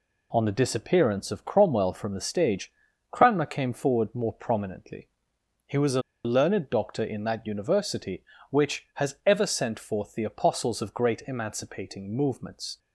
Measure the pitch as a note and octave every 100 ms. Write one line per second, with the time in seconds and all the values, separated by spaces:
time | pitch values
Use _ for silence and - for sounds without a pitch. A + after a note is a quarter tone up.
0 | _ _ _ A#2 A2 G2+ B2 - - F3+
1 | B2+ G2+ - G#2 - G3 G3+ A2+ F#2 F2
2 | G#2 G2 - F#3 D3 F#2+ - _ _ _
3 | _ - A#3+ G3 D3 - C3 A#2+ C#3+ A#2+
4 | G#2+ A#2+ A2+ - - A2 G2 F2 - -
5 | - _ _ _ _ _ _ C#3+ C#3+ B2+
6 | - _ A#2 A#2+ D#3 G#3 C#3+ A2 G#2 -
7 | A2 G#2+ G#2+ A2 A2 G#2 G#2 G3+ G3 A#2
8 | - F2+ _ - - C#3 D3 - _ -
9 | C#3+ - - G3+ G3+ - B2 G#2+ - G#2+
10 | G2+ - G#2+ - E3+ - B2+ G#2+ G#2+ -
11 | A#2+ A2 - B2+ G#2+ - - - F#2+ G2
12 | G2 A#2 C#3+ - F#2+ - - - _